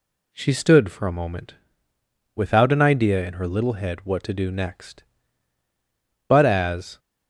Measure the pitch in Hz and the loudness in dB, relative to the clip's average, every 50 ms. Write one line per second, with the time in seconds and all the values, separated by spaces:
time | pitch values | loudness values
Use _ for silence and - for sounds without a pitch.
0 | _ _ _ _ _ _ _ - - 143 131 - - - 165 151 110 92 - - | _ _ _ _ _ _ _ -4 -2 -2 -2 0 4 6 6 6 6 2 -8 -8
1 | 104 92 87 87 85 85 85 87 - - - _ _ _ _ _ _ _ _ _ | -6 -6 -6 -6 -8 -8 -8 -10 -14 -16 -20 _ _ _ _ _ _ _ _ _
2 | _ _ _ _ _ _ _ - 101 - - 110 120 127 143 147 147 147 143 127 | _ _ _ _ _ _ _ -6 -4 2 4 2 4 4 2 2 2 2 2 2
3 | 117 104 98 92 87 87 87 90 92 87 90 104 117 123 113 92 98 90 87 87 | 2 0 0 0 -2 -6 -8 -8 -8 -4 -4 -2 -2 -2 -4 -4 -6 -6 -8 -8
4 | 98 95 95 87 - - 98 95 95 92 92 95 95 87 - _ - - - - | -6 -6 -6 -4 -4 -8 -6 -4 -4 -4 -4 -6 -6 -6 -8 _ -20 -20 -20 -20
5 | _ _ _ _ _ _ _ _ _ _ _ _ _ _ _ _ _ _ _ _ | _ _ _ _ _ _ _ _ _ _ _ _ _ _ _ _ _ _ _ _
6 | _ _ _ _ _ _ 127 143 147 127 101 95 90 87 87 87 90 - - _ | _ _ _ _ _ _ 4 6 6 4 2 2 0 -2 -4 -6 -10 -14 -20 _
7 | _ _ _ _ _ | _ _ _ _ _